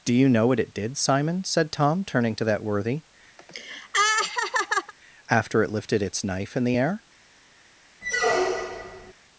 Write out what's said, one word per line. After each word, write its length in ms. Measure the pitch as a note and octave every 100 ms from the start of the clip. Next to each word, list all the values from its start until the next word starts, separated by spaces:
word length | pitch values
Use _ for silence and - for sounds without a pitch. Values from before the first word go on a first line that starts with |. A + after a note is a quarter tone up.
"Do 100 | -
you 140 | A#2+ C3+
know 200 | A#2 A#2
what 120 | A#2+
it 140 | -
did, 240 | - G#2+ C#3
Simon," 460 | - C#3 D3+ F3+
said 280 | F#3+ E3 D#3
Tom, 320 | - D3 F3
turning 320 | G3 B2+ A#2 G#2+
to 60 |
that 180 | A2 G#2+
worthy, 400 | G#2+ G#2 G#2 D3 - _ - - - - - - - - G#4+ A4 - - A4+ A#4 F#4+ - - - - - -
"after 340 | A#2 - A#2
it 80 | E2+
lifted 320 | G#2+ - A2
its 180 | F#2+ -
knife 360 | G2 F#2 G2 C3
in 80 |
the 120 | B2 B2
air?" 280 | C#3 G#3+ _ _ _ _ _ _ _ _ _ _ - A#3+ A3+ - F#4 - - - - - - - _